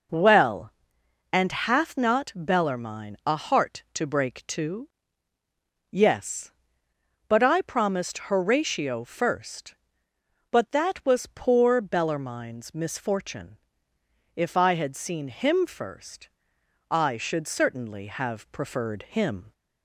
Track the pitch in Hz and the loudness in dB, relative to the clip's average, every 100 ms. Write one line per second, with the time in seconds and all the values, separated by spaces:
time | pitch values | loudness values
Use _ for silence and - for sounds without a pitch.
0 | _ 160 208 208 131 95 110 _ _ _ | _ 4 8 8 6 0 -10 _ _ _
1 | _ _ _ 185 185 - - 262 320 - | _ _ _ 0 2 -2 0 0 0 0
2 | 240 254 285 180 156 180 156 123 117 107 | 0 0 -2 -10 0 0 2 -4 -8 -10
3 | 107 101 - 151 - 262 147 - _ - | -12 -6 -2 -2 2 2 2 -6 _ -8
4 | 151 143 127 - - - 156 202 285 _ | -2 0 -2 -6 -10 -6 -6 -6 -12 _
5 | _ _ _ _ _ _ _ _ _ 180 | _ _ _ _ _ _ _ _ _ 4
6 | 208 107 - - - _ _ _ _ _ | 4 4 -6 -12 -14 _ _ _ _ _
7 | _ _ _ 214 254 349 - 247 208 185 | _ _ _ 4 4 2 0 -2 0 0
8 | 175 - - 196 180 269 311 - 139 120 | -4 -10 -2 0 2 2 0 -4 -4 -4
9 | 117 - 240 - - - - _ _ _ | -8 -2 -2 -2 -10 -16 -18 _ _ _
10 | _ _ _ _ _ 240 226 285 349 - | _ _ _ _ _ 2 2 0 0 -2
11 | 277 254 - - - 247 240 247 202 180 | 2 2 0 -4 2 4 4 2 0 0
12 | 160 147 131 120 117 117 - 160 165 - | 0 -2 -6 -10 -10 -12 -12 -6 -6 -6
13 | - 196 - 110 92 110 _ _ _ _ | -2 -2 -4 -14 -14 -20 _ _ _ _
14 | _ _ _ - 170 185 185 170 143 139 | _ _ _ -6 0 2 4 2 -4 -6
15 | - 165 139 - 269 370 349 - 101 - | -8 -8 -8 -2 0 2 0 -6 -12 -12
16 | - - - _ _ _ _ _ _ 165 | -20 -20 -20 _ _ _ _ _ _ 0
17 | 151 113 - 165 156 - 311 127 113 104 | 0 0 -4 -4 -4 0 0 0 -8 -10
18 | 101 - 127 110 - - 147 131 113 104 | -12 -6 -4 -4 -12 -10 -6 -4 -4 -6
19 | - 226 190 95 107 _ _ _ | -6 -2 -2 -4 -12 _ _ _